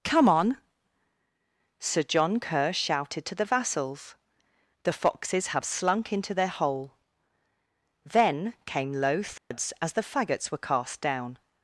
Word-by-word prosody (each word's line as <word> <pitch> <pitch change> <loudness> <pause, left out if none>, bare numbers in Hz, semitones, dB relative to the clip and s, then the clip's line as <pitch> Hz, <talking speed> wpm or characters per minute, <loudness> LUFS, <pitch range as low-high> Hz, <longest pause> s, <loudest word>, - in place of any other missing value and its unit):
"Come 315 -3 +7
on!" 220 +8 +5 1.2
Sir 165 -4 +1
John 160 - +3
Kerr 155 -5 0
shouted 145 -2 -1
to - - -6
the 210 - 0
vassals. 155 - -1 0.7
"The - - +1
foxes 185 0 0
have - - -1
slunk 190 +5 0
into 200 0 -2
their 185 0 +2
hole." 135 -6 -2 1.1
Then 215 +3 +3
came 140 -2 -3
low 140 +6 +1
thuds 205 - -6
as 165 -1 -2
the 220 -2 -1
faggots 270 -5 -1
were 150 - -7
cast 125 - -1
down. 125 -3 -3
165 Hz, 135 wpm, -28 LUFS, 140-210 Hz, 1.2 s, Come